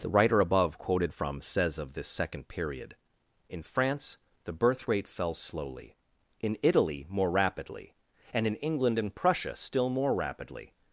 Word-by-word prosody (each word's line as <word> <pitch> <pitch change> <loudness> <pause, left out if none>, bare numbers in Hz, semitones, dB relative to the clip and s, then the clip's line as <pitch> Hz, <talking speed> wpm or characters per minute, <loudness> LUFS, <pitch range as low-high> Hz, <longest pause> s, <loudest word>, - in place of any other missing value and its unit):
The - - -5
writer 105 +1 +6
above 95 -1 +3
quoted 90 -2 0
from 70 -2 -5
says - - 0
of 70 -3 -8
this - - -6
second - - -2
period: - - -7 0.5
"In 85 -3 -10
France 135 +2 -1 0.3
the 85 - -7
birth 120 +8 +2
rate 100 0 0
fell 85 -2 -3
slowly, 70 -5 -7 0.4
in 110 -1 -2
Italy 70 -2 +4
more 95 -2 +1
rapidly, 95 +1 -1 0.4
and 110 0 +1
in 105 - +1
England 135 -6 +1
and 105 -3 -1
Prussia 180 -1 +1
still 130 -1 0
more 130 +2 +1
rapidly. - - -6
100 Hz, 160 wpm, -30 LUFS, 85-125 Hz, 0.5 s, writer